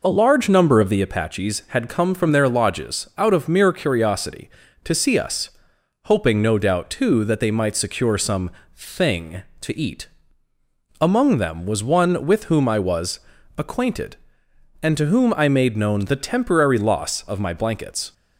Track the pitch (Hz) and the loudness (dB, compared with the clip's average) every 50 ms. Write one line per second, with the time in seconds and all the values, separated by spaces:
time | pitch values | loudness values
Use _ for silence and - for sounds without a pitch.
0 | - 190 - - 220 254 294 269 - - 190 185 175 156 127 110 104 95 107 98 | 0 2 2 4 4 4 4 4 4 4 4 6 6 6 6 4 4 4 2 0
1 | 95 - - 92 78 80 - - 92 104 107 - - - - 127 117 120 - - | 0 -2 -2 -4 -4 -4 -6 -6 -6 -4 -6 -6 -10 -4 -4 -4 -4 -2 -2 -2
2 | 175 185 185 180 180 160 147 143 143 131 120 120 117 101 90 - 65 57 - - | 0 0 0 0 0 2 4 4 4 2 2 2 2 0 0 -2 -10 -8 -10 -10
3 | - - _ - 196 220 196 160 139 - 165 190 202 185 165 - - 151 131 117 | -10 -12 _ -2 0 2 2 2 0 0 2 4 4 2 2 0 -2 0 2 2
4 | 110 107 101 - - - - - - - - - - _ _ _ _ - 165 - | 2 2 0 -2 -6 -10 -12 -14 -20 -20 -20 -20 -20 _ _ _ _ -4 -2 0
5 | - 277 240 - - - - - - - _ _ _ _ _ _ _ _ _ _ | 0 0 0 0 -2 -4 -8 -8 -8 -10 _ _ _ _ _ _ _ _ _ _
6 | _ - 208 208 - 123 107 107 107 113 113 104 101 98 92 87 - - - - | _ 0 0 2 2 2 2 2 2 2 2 2 2 0 0 0 -4 -8 -4 -2
7 | 269 233 147 110 104 104 113 104 123 110 107 113 110 107 - - - 101 - - | 0 2 2 2 2 0 -2 -2 -2 -2 -2 -2 -2 -2 -2 -4 -6 -6 -4 -2
8 | 127 117 107 98 - - 104 95 92 85 - - - _ - - - - - - | 0 0 0 0 -2 -2 -2 -2 -4 -6 -10 -14 -20 _ -20 -20 -20 -18 -4 -2
9 | 185 147 98 85 85 80 82 90 - - - - - - 107 - 156 95 - - | 0 0 0 -4 -6 -10 -14 -14 -16 -16 -20 -14 -10 -8 -6 -6 -6 -6 -6 -10
10 | - - _ _ _ _ _ _ _ _ _ _ _ _ _ _ _ _ _ _ | -18 -20 _ _ _ _ _ _ _ _ _ _ _ _ _ _ _ _ _ _
11 | 156 170 196 233 285 285 220 123 95 82 80 82 87 95 110 101 104 123 160 180 | 0 2 2 2 4 2 2 2 0 -4 -4 -6 -6 -4 -4 -4 -2 0 2 2
12 | 175 175 175 - 135 151 202 214 - - 165 151 135 120 110 107 95 90 87 82 | 2 2 0 -2 0 0 0 0 0 0 0 2 2 2 0 0 0 0 -2 -2
13 | 87 90 - - _ - _ _ _ - - - 151 - - - 247 254 - - | -4 -6 -10 -12 _ -20 _ _ _ -14 -10 -10 -10 -6 -4 -4 -2 -2 -4 -6
14 | 65 - - _ - _ _ _ _ _ _ _ _ _ _ - - 160 160 147 | -10 -12 -14 _ -20 _ _ _ _ _ _ _ _ _ _ -4 -2 -2 0 0
15 | 151 147 190 254 254 233 - - 151 147 139 135 131 127 107 107 104 104 104 101 | 0 2 2 2 2 2 2 2 2 2 4 4 2 2 0 0 0 0 0 0
16 | 98 92 139 135 - - - 247 247 - 180 160 147 139 131 107 104 110 98 69 | 0 -2 -2 -4 -4 -4 -4 -4 0 2 2 2 4 4 2 2 2 0 0 0
17 | 76 - - - - - 104 98 104 87 87 78 110 113 110 - - - - - | -2 -8 -8 -10 -8 -8 -6 -4 -4 -4 -4 -4 -4 -4 -4 -6 -10 -10 -10 -10
18 | - - _ _ _ _ _ | -10 -10 _ _ _ _ _